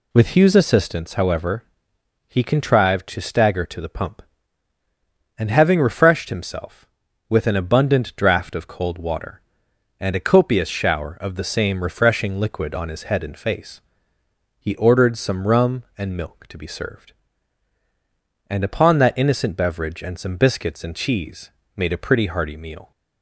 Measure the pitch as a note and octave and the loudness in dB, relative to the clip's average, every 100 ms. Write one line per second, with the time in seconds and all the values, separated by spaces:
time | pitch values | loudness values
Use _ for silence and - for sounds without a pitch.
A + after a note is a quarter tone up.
0 | _ A#2+ A2+ F3+ F#3+ G3 - A2 - E2+ | _ 4 4 4 6 6 4 0 0 -8
1 | E2 - F#2 E2+ E2+ G#2+ _ _ _ _ | -6 -2 0 0 -2 -6 _ _ _ _
2 | _ _ _ B2+ B2 D3+ - A2+ F#2+ F#2+ | _ _ _ -4 -2 -2 2 4 4 0
3 | - - - - G#2+ F2+ E2 - D#2+ - | -6 -12 -4 2 2 2 -8 -8 -10 -6
4 | F#2+ - _ _ _ _ _ _ _ _ | -8 -8 _ _ _ _ _ _ _ _
5 | _ _ _ - G#2+ B2 D#3+ F3+ B2+ - | _ _ _ -8 0 4 4 4 2 6
6 | E3 D#3+ - F#2 - - - _ _ _ | 4 4 -4 -10 -8 -12 -14 _ _ _
7 | _ _ _ A2 A2+ G2+ F2+ A#2+ C#3 C3 | _ _ _ 0 2 -2 2 2 4 0
8 | A#2+ - G2 F2+ - F2 - - F2+ E2+ | -2 0 2 2 -2 -12 -12 -6 -6 -4
9 | E2 D#2+ - - _ _ _ _ _ _ | -6 -6 -8 -18 _ _ _ _ _ _
10 | F#2+ F#2 - F#3+ F#3 G2+ E2 - F#2 D#2 | -4 -4 4 4 4 0 -2 -2 -2 -2
11 | D2+ F2 G2 F#2 F#2+ - G#2 F#2+ F2+ - | -6 -8 -8 -8 -6 -2 -2 -2 -6 2
12 | A#2 - G#2 F#2+ G#2+ - D2+ F2+ E2 D#2+ | 0 2 -6 -4 -6 -4 -6 -6 -8 -10
13 | - G2+ D2+ - A2+ - - - _ _ | -4 -4 -4 -8 -6 -6 -10 -20 _ _
14 | _ _ _ _ _ _ - G2 A2+ B2 | _ _ _ _ _ _ -8 2 4 6
15 | B2 A#2 - F#2 G2 A#2 B2 B2+ - - | 4 0 -6 -4 0 2 2 -2 -12 -8
16 | G2 F2+ D#2+ _ - D#2 - - - - | -6 -6 -8 _ -20 -16 -14 -10 -10 -12
17 | _ _ _ _ _ _ _ _ _ _ | _ _ _ _ _ _ _ _ _ _
18 | _ _ _ _ _ G2 G2 - D#3+ D#3 | _ _ _ _ _ -4 -4 2 4 6
19 | B2 - C#3+ B2+ A2+ F2 F2+ E2+ D#2+ D#2+ | 2 2 -2 0 -4 -2 -4 -4 -8 -8
20 | E2+ F2+ F#2+ F2+ C3 - - - E2+ E2 | -10 -8 -8 2 2 2 -8 -6 -12 -8
21 | - A2+ - - - _ _ - F2 E2 | -4 -4 -4 -14 -20 _ _ -4 -2 -2
22 | - A#2+ G2+ F2+ D2+ D#2 D#2+ F#2 - _ | 0 0 2 -4 -6 -8 -14 -16 -18 _
23 | _ _ | _ _